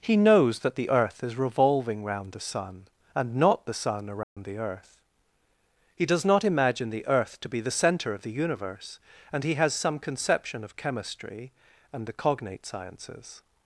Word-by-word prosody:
He 225 Hz, -2 st, +3 dB
knows 205 Hz, -, +7 dB
that -, -, -1 dB
the 125 Hz, -3 st, -3 dB
earth 120 Hz, -2 st, +2 dB
is 120 Hz, -1 st, -5 dB
revolving 130 Hz, -3 st, +2 dB
round 100 Hz, -2 st, -6 dB
the -, -, -13 dB
sun, 95 Hz, -1 st, -8 dB, 0.3 s
and 125 Hz, -3 st, -2 dB
not 185 Hz, -, +5 dB
the 115 Hz, -, -5 dB
sun 105 Hz, -1 st, -4 dB
around 100 Hz, -1 st, -10 dB
the 100 Hz, +1 st, -9 dB
earth. 105 Hz, -4 st, -8 dB, 1.0 s
He 175 Hz, -, -1 dB
does 175 Hz, +2 st, +2 dB
not 200 Hz, +1 st, +6 dB
imagine 130 Hz, -, +2 dB
the 110 Hz, 0 st, -7 dB
earth 130 Hz, -4 st, +1 dB
to -, -, -8 dB
be 120 Hz, -3 st, -3 dB
the 130 Hz, -, -3 dB
centre 170 Hz, +5 st, +2 dB
of 100 Hz, -, -9 dB
the 110 Hz, -, -7 dB
universe, 110 Hz, -, -5 dB, 0.3 s
and 145 Hz, -2 st, -3 dB
he 160 Hz, +2 st, +1 dB
has 155 Hz, -3 st, +2 dB
some 155 Hz, -3 st, -1 dB
conception 140 Hz, -3 st, -1 dB
of -, -, -15 dB
chemistry 115 Hz, +6 st, -7 dB, 0.4 s
and 110 Hz, -1 st, -8 dB
the 115 Hz, -, -8 dB
cognate 125 Hz, -11 st, -3 dB
sciences. -, -, -13 dB
125 Hz, 180 wpm, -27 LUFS, 105-150 Hz, 1.0 s, knows